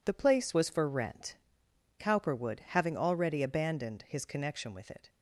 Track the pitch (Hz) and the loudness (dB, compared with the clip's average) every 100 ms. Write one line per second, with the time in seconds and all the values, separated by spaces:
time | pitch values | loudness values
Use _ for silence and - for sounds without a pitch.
0 | - 196 277 269 - 165 160 - 151 139 | -2 2 4 4 4 2 2 0 0 0
1 | 113 - - - _ _ _ _ _ _ | -4 -6 -14 -16 _ _ _ _ _ _
2 | 214 208 165 127 120 107 - 175 165 139 | 0 2 2 -2 -2 -4 0 0 2 0
3 | 165 175 170 151 135 156 160 156 117 107 | 0 2 0 2 0 0 0 -2 -4 -8
4 | - 147 - 143 143 - 117 92 - - | -8 -8 -4 -4 -4 -6 -10 -10 -14 -18
5 | - _ | -18 _